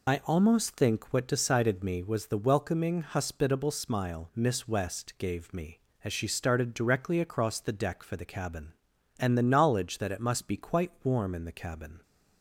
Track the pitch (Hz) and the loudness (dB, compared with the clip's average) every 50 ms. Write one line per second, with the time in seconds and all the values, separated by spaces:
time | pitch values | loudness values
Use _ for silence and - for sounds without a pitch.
0 | _ 135 135 143 - - 156 180 196 226 233 226 - - - - 143 117 110 107 | _ 0 0 0 2 2 4 6 6 6 6 4 2 -2 2 4 4 4 4 2
1 | - - - 127 123 - 147 - - - 139 120 117 113 104 92 101 95 90 90 | -2 -2 -2 -2 0 0 -2 -2 2 2 2 4 4 2 2 0 -2 -2 -2 -4
2 | 90 101 110 107 - - 113 104 104 131 139 147 147 - 170 160 165 170 175 175 | -2 -2 -4 -4 -2 -2 -4 0 4 4 4 4 2 0 -2 0 0 0 -2 -4
3 | 147 - - 147 - - - _ 147 127 135 135 143 147 - - - - 117 101 | -6 -2 -2 -2 -2 -2 -2 _ 0 2 2 0 0 -4 -4 -4 -4 -2 -2 -2
4 | 95 87 85 80 82 - _ 117 117 123 123 - - - 110 101 95 - - - | -2 -2 -6 -8 -10 -8 _ 0 0 0 0 -2 -4 -2 -2 -2 -2 -2 -6 -10
5 | - - - _ 98 92 87 85 85 - - 92 78 78 - _ _ _ _ _ | -12 -14 -8 _ -4 -4 -4 -4 -8 -8 -10 -10 -10 -10 -14 _ _ _ _ _
6 | - 110 - - 113 104 - - - 135 123 123 127 120 113 - 117 117 127 127 | -8 -6 -4 -4 -4 -4 -4 0 2 2 2 2 2 -2 -2 -2 2 2 2 0
7 | - - 170 170 170 - - - 113 110 - - - - 110 98 110 92 87 _ | 0 -2 0 0 -2 -2 0 0 0 0 -2 -4 -6 -6 -4 -2 -2 -4 -4 _
8 | - - 101 85 85 - - 98 90 90 82 80 73 78 - _ _ _ _ _ | -10 -10 -10 -10 -10 -10 -8 -8 -8 -6 -8 -10 -12 -14 -18 _ _ _ _ _
9 | _ _ _ - 127 123 123 120 120 123 135 143 160 160 120 98 90 90 - - | _ _ _ -2 2 2 4 4 4 4 6 6 6 4 4 2 0 -4 -6 -6
10 | 104 95 95 - 117 120 120 - - - 104 - - - - 170 180 175 _ _ | -4 -6 -4 -4 -2 -2 -2 -2 -2 -4 -6 -6 -4 -2 0 0 0 -2 _ _
11 | _ 131 131 123 101 92 90 85 82 82 - - - 87 82 80 80 78 82 85 | _ 0 0 0 0 -2 -4 -6 -8 -10 -10 -10 -10 -10 -8 -10 -12 -16 -16 -20
12 | _ _ _ _ _ _ _ _ | _ _ _ _ _ _ _ _